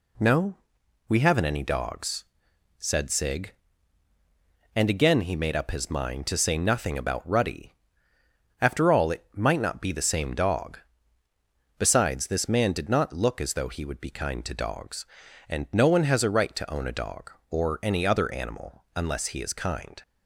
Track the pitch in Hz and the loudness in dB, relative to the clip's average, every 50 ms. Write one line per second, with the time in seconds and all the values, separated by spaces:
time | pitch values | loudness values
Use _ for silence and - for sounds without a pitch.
0 | _ _ _ - 107 113 127 160 185 202 190 _ _ _ _ _ _ _ _ _ | _ _ _ 2 4 4 4 4 2 -2 -6 _ _ _ _ _ _ _ _ _
1 | _ _ 110 113 135 170 175 123 85 73 69 73 71 - 71 64 60 - - 50 | _ _ 2 4 4 4 4 4 2 0 0 -2 -2 -2 -2 -2 -2 -6 -8 -8
2 | - - - - - _ _ _ _ _ _ _ _ _ _ _ - - - 78 | -8 -8 -8 -8 -12 _ _ _ _ _ _ _ _ _ _ _ -4 -2 -2 -2
3 | 71 65 - - - 67 69 82 95 - _ _ _ _ _ _ _ _ _ _ | -2 -2 -2 -2 -2 -2 -4 -4 -8 -10 _ _ _ _ _ _ _ _ _ _
4 | _ _ _ _ _ _ _ _ _ _ _ _ _ _ _ 110 107 107 101 95 | _ _ _ _ _ _ _ _ _ _ _ _ _ _ _ 2 2 2 4 4
5 | 147 160 165 123 87 87 92 78 80 80 73 76 73 - 82 71 - - 78 71 | 4 4 4 4 2 0 -2 -2 0 0 0 -2 -2 -2 -4 -6 -4 -4 -4 -4
6 | 65 62 64 67 69 - 95 80 - - 80 80 87 101 117 117 - 95 71 67 | -4 -4 -6 -6 -4 -4 -2 0 0 0 0 0 2 0 0 0 -2 -6 -6 -4
7 | 62 - 65 62 - - 95 117 117 85 - 50 - - _ _ _ _ _ _ | -4 -4 -4 -4 -4 0 0 0 0 0 -4 -10 -16 -20 _ _ _ _ _ _
8 | _ _ _ _ _ _ _ _ _ _ _ _ 123 123 - - 160 175 165 110 | _ _ _ _ _ _ _ _ _ _ _ _ 0 0 2 4 4 4 6 6
9 | 82 80 82 - _ _ _ 104 104 135 170 156 113 - - - - 95 80 76 | 4 2 0 -4 _ _ _ 0 2 2 2 2 0 -2 -4 -2 -4 -4 -2 0
10 | - - - 82 73 65 64 67 90 95 85 62 - - - - _ _ _ _ | -2 0 0 0 -2 -2 -2 0 0 2 0 -2 -4 -10 -16 -20 _ _ _ _
11 | _ _ _ _ _ _ _ _ _ _ _ _ _ _ _ _ 107 - - 131 | _ _ _ _ _ _ _ _ _ _ _ _ _ _ _ _ 2 4 4 4
12 | 104 78 65 65 - - 98 92 - - 110 120 120 101 82 87 76 90 117 143 | 4 2 0 -4 -4 -4 -2 -2 0 0 2 2 2 2 0 -2 -2 0 2 2
13 | 156 - - 85 107 123 - - 76 69 - 73 65 62 - - 73 69 69 - | 2 0 -2 0 0 0 0 -2 -6 -4 -2 -4 -4 -4 -6 -8 -8 -8 -8 -10
14 | - 69 _ - 78 71 67 58 58 - 62 - 62 55 52 50 - - - - | -10 -12 _ -6 -6 -4 -4 -6 -6 -8 -6 -4 -4 -6 -6 -8 -12 -12 -12 -12
15 | - _ - - - - - - - - 80 76 71 - - 101 123 156 175 175 | -12 _ -20 -20 -20 -20 -20 -20 -8 -6 -4 -4 -4 0 4 4 6 6 6 4
16 | 160 139 139 117 117 107 98 110 104 - - - - - 78 71 65 64 60 62 | 4 4 2 2 2 2 4 2 2 0 -2 -10 -8 -6 -4 -4 -4 -4 -4 -4
17 | 58 52 50 - - - - _ _ _ 80 80 82 80 78 - - 107 101 87 | -6 -6 -8 -12 -16 -20 -20 _ _ _ -2 0 0 0 -2 -2 -2 0 0 2
18 | 87 98 107 - 82 - - 65 64 57 55 - - - - - _ _ _ 87 | 2 2 2 2 2 -2 -2 -6 -6 -6 -8 -10 -12 -14 -16 -20 _ _ _ -4
19 | 85 80 69 - - - - 71 53 - - - - 95 80 - - - - - | -2 -2 -2 -2 -4 -4 -6 -6 -6 -6 -8 -4 -4 -4 -4 -4 -8 -14 -18 -20
20 | - _ _ _ _ | -20 _ _ _ _